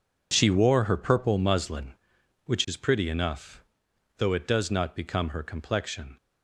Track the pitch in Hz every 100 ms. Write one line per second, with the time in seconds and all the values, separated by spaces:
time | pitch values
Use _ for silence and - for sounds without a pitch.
0 | _ _ _ - 113 92 117 135 104 87
1 | - 127 - 101 95 92 - 76 67 -
2 | _ _ _ _ - 117 - - - 123
3 | 85 82 87 73 - - _ _ _ _
4 | _ _ 101 90 - 113 98 95 82 -
5 | 85 95 85 78 73 82 - 107 - -
6 | 69 - _ _